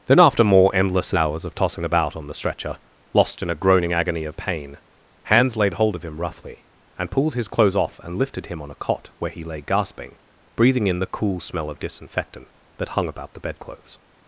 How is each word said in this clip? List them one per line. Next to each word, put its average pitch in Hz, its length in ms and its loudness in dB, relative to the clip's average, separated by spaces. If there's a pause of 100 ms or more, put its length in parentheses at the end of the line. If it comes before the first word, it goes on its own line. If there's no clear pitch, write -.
Then - 120 6
after 147 240 6
more 95 320 6
endless 92 380 0
hours 80 320 -2
of 85 80 -8
tossing 85 320 -2
about 80 300 0
on 76 120 -10
the 73 60 -12
stretcher, - 440 -6 (360)
lost - 300 2
in 87 60 -2
a 85 60 -2
groaning 90 380 4
agony 85 300 -2
of 78 160 -8
pain, 73 400 -6 (480)
hands 117 320 2
laid 101 180 2
hold 110 200 2
of 85 100 -8
him 78 160 -8
roughly 80 440 -8 (320)
and 87 140 -4
pulled 147 240 0
his 120 140 -4
clothes 101 280 2
off 87 260 -2
and 87 160 -8
lifted 110 280 -4
him 82 140 -8
on 71 100 -10
a 71 60 -14
cot - 420 -4
where 85 120 -4
he 82 120 -12
lay 80 180 -8
gasping, 92 560 -4 (400)
breathing 120 300 4
in 90 120 2
the 92 80 -2
cool 98 320 -2
smell 78 320 -6
of 76 80 -10
disinfectant - 680 -8 (280)
that - 120 -6
hung 90 200 0
about - 260 -12
the - 60 -16
bedclothes. - 580 -12 (300)